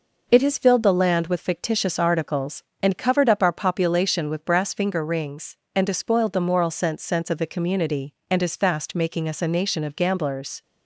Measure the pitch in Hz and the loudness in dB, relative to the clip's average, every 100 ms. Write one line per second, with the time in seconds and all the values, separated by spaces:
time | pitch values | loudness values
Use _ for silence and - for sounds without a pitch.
0 | _ _ _ 247 277 - 247 247 220 180 | _ _ _ 4 4 4 4 6 4 4
1 | 185 170 170 180 - - - 220 190 - | 2 2 0 -4 -2 -4 -2 -2 -2 0
2 | 170 170 151 143 139 - _ _ 196 185 | 0 0 0 -4 -4 -10 _ _ -2 0
3 | 247 262 254 208 185 - 190 - 175 175 | 0 4 4 4 2 0 -4 0 2 2
4 | 190 - 151 151 - 175 196 - 202 175 | 0 -2 -4 -6 0 0 0 -4 -2 -2
5 | 151 165 147 147 - - _ 196 190 185 | -2 -4 -4 -10 -14 -20 _ -2 0 -2
6 | - 233 226 185 175 180 170 - 170 156 | 0 0 2 0 0 2 0 0 -2 -4
7 | - 170 160 160 160 - 175 190 156 143 | -2 -4 -2 -4 -2 -2 -2 0 0 -2
8 | 135 _ _ 185 175 - 190 156 - 170 | -6 _ _ 0 0 0 0 0 -4 -4
9 | 165 170 160 156 165 170 196 165 151 - | -2 -2 -4 -2 -2 0 -2 -2 -4 -2
10 | 175 185 147 135 139 - _ _ | -2 0 -2 -4 -8 -14 _ _